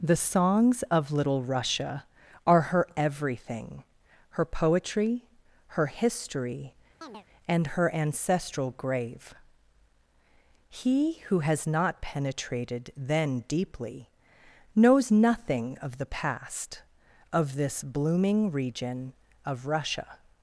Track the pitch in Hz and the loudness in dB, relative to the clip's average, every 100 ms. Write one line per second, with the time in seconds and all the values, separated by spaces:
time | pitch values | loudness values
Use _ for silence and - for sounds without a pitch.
0 | 165 170 - 190 180 202 240 247 - 165 | 4 2 4 2 4 6 4 2 2 0
1 | 143 147 139 135 123 127 120 - 143 143 | 2 0 2 0 0 -2 -2 -4 -4 -8
2 | - _ - - - 175 143 180 - - | -12 _ -20 -4 6 6 6 0 0 0
3 | 151 143 143 120 - 113 120 139 - _ | -2 0 -4 -4 -8 -10 -10 -16 -18 _
4 | _ _ _ - 160 - 160 180 - 220 | _ _ _ -4 -2 2 2 2 0 -2
5 | 220 240 _ _ _ _ _ - 151 - | 0 -2 _ _ _ _ _ -2 -2 0
6 | 233 - - 139 123 135 139 _ _ _ | -2 -2 -8 -6 -6 -8 -12 _ _ _
7 | 311 214 - _ - 175 151 - 170 160 | -16 -16 -20 _ -2 0 0 0 0 0
8 | 151 - - 180 - - 131 - 135 131 | -2 -2 0 0 0 -6 -6 -4 -4 -2
9 | 117 - - - - _ _ _ _ _ | -4 -10 -20 -20 -20 _ _ _ _ _
10 | _ _ _ _ _ _ _ - 254 269 | _ _ _ _ _ _ _ -4 0 2
11 | 311 330 - 185 151 151 156 156 180 - | 2 -2 -2 0 2 0 0 0 0 -2
12 | - 143 139 131 - 123 120 123 123 - | -6 -4 -4 -4 -6 -6 -6 -8 -10 -10
13 | 131 156 151 127 110 151 190 - 117 131 | -2 0 0 -2 -2 -2 -2 -6 -10 -10
14 | 120 _ _ _ - - - 214 240 269 | -20 _ _ _ -20 -20 -2 6 8 8
15 | 254 214 233 226 - 127 117 135 143 123 | 6 6 6 2 -2 -4 -4 -8 -10 -8
16 | 135 - 151 123 - - - - _ _ | -8 -4 -4 -4 -8 -12 -12 -14 _ _
17 | _ _ _ 165 147 135 139 - 143 135 | _ _ _ 0 0 -2 -4 -4 -6 -2
18 | 151 175 190 208 214 143 127 - 123 127 | 2 2 2 2 0 -2 -4 -4 -6 -6
19 | 131 - _ _ - 127 131 156 135 - | -10 -14 _ _ -8 -6 -2 -2 -2 -6
20 | - - _ _ | -8 -18 _ _